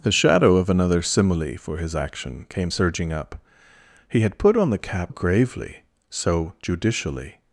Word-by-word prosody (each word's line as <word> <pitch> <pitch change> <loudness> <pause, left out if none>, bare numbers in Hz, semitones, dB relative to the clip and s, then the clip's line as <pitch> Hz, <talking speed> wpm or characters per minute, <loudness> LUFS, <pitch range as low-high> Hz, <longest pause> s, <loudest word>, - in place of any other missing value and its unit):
The - - +1
shadow 90 - +6
of 90 -1 +2
another 90 -2 +2
simile 85 -4 +1
for 75 - -8
his 80 0 -6
action 70 -4 -7
came 90 -3 -4
surging 85 -2 -1
up... 75 -3 -8 0.7
He 120 - +2
had 105 -3 -1
put 210 +3 +5
on 205 - +3
the 100 - -1
cap 90 -2 -7
gravely, 100 +10 -2 0.3
so 85 +1 -2
judicially. 90 - -4
90 Hz, 160 wpm, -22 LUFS, 80-100 Hz, 0.7 s, shadow